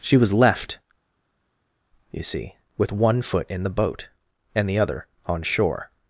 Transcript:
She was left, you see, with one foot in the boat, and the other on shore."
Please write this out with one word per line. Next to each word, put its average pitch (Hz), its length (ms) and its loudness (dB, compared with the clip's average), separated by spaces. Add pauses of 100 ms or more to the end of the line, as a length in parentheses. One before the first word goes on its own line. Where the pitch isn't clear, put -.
She - 140 4
was 110 160 4
left, - 460 2 (1300)
you - 140 -10
see, - 320 -8 (220)
with 101 120 0
one 113 320 2
foot - 280 -2
in 92 140 -6
the 95 120 -4
boat, 101 320 -2 (460)
and 104 140 0
the 98 120 0
other 78 280 -2 (180)
on 85 160 -4
shore." 80 480 -2 (200)